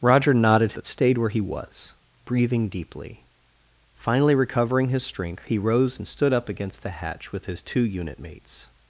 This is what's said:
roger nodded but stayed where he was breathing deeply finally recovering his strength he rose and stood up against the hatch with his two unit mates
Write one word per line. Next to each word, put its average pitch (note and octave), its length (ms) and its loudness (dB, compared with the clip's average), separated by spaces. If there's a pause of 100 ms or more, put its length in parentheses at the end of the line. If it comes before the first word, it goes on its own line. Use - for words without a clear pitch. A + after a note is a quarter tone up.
roger C3+ 320 6
nodded A2 400 6
but - 140 -12
stayed B2+ 320 2
where A2+ 100 0
he G#2+ 120 -2
was - 540 -8 (300)
breathing A#2+ 440 0
deeply E2+ 580 -10 (680)
finally C#3 400 2
recovering B2+ 540 2
his C3 160 -2
strength F2 400 -8
he A2 140 0
rose A#2+ 400 2
and F#2+ 100 -8
stood C#3+ 240 0
up A#2+ 160 -2
against G2 340 -8
the G2+ 80 -8
hatch - 420 -10
with G2 120 -8
his F2+ 160 -8
two - 220 -2
unit F2+ 360 -4
mates - 520 -12 (180)